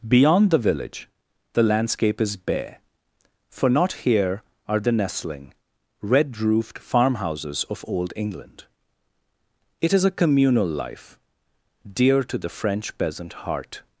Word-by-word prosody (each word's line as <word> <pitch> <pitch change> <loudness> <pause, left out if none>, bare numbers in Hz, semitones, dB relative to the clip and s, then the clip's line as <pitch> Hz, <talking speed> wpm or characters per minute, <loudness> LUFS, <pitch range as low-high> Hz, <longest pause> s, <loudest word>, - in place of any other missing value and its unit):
Beyond 155 - +6
the 165 - +5
village 115 - -3 0.4
the - - +3
landscape 110 0 +1
is 105 -2 0
bare, 90 -1 -5 0.7
for 130 - 0
not 160 +9 +1
here 100 -4 +1 0.3
are 105 +1 +1
the 120 +3 0
nestling 85 - -3 0.5
red 130 +2 +2
roofed 110 +1 0
farmhouses 90 - 0
of - - -8
old 90 0 -3
England. 105 -3 -8 1.2
It 165 +3 +1
is 195 -1 +5
a 195 - +5
communal 135 - +3
life, 75 -4 -8 0.7
dear 130 +7 +3
to - - -5
the - - -6
French 105 0 -4
peasant 85 +2 -6
heart. - - -7
110 Hz, 130 wpm, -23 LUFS, 100-135 Hz, 1.2 s, Beyond